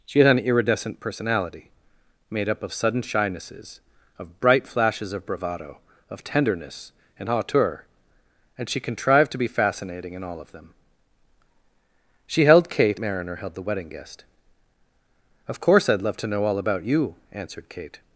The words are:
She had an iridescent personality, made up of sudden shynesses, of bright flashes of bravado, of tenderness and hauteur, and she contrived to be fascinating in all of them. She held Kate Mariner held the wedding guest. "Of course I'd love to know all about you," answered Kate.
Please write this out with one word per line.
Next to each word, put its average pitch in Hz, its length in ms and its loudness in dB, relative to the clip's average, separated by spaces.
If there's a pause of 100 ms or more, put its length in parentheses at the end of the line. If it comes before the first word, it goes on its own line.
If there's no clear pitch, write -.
She - 140 2
had 139 80 10
an 127 120 6
iridescent 113 600 0
personality, 104 720 -4 (580)
made 104 200 -2
up 107 140 -2
of 95 100 -8
sudden 117 280 -2
shynesses, 98 800 -6 (380)
of 87 220 -16
bright 127 280 4
flashes 110 460 0
of 95 120 -8
bravado, 87 540 -8 (300)
of - 140 -12
tenderness 95 680 -2 (260)
and 101 120 -8
hauteur, 113 560 0 (720)
and 123 120 -8
she 135 100 -4
contrived 135 520 2
to 135 60 -8
be 123 100 0
fascinating 92 680 -2
in 92 100 -10
all 87 180 -10
of 76 100 -18
them. 80 220 -20 (1500)
She 156 180 2
held 165 240 8
Kate 107 300 2
Mariner 90 360 -6
held 92 180 -10
the 98 80 -12
wedding 92 280 -6
guest. - 340 -16 (1200)
"Of 135 120 -8
course 190 300 4
I'd 98 120 2
love 104 160 -2
to - 100 -6
know 104 160 -2
all 101 140 0
about 98 260 -2
you," 127 320 0 (160)
answered - 360 -12
Kate. - 340 -14 (140)